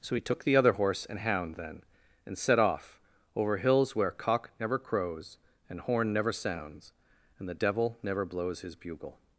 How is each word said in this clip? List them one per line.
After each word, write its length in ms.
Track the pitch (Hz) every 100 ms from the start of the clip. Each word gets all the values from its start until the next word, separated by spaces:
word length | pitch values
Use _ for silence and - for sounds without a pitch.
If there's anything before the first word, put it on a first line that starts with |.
So 140 | -
he 80 | 120
took 240 | - 123
the 100 | -
other 180 | 135 123
horse 320 | 104 98 -
and 140 | - 107
hound 380 | 110 95 82 82
then, 260 | 80 80 _ _ _ _
and 140 | - 95
set 180 | - 117
off, 420 | 107 76 - - _ _ _
over 220 | - 104 101
hills 380 | 131 135 131
where 160 | 110 95
cock 400 | - - 117 - _
never 200 | 110 131
crows 580 | - 107 90 80 - - _ _ _
and 120 | 90
horn 320 | - 117 110
never 180 | 107 107
sounds, 640 | - 107 85 78 80 - _ _ _ _ _
and 100 | 92
the 60 |
devil 440 | 85 101 104 117 117
never 220 | 101 98
blows 340 | 92 90 90 82
his 160 | 90
bugle. 420 | 82 85 78 76 - _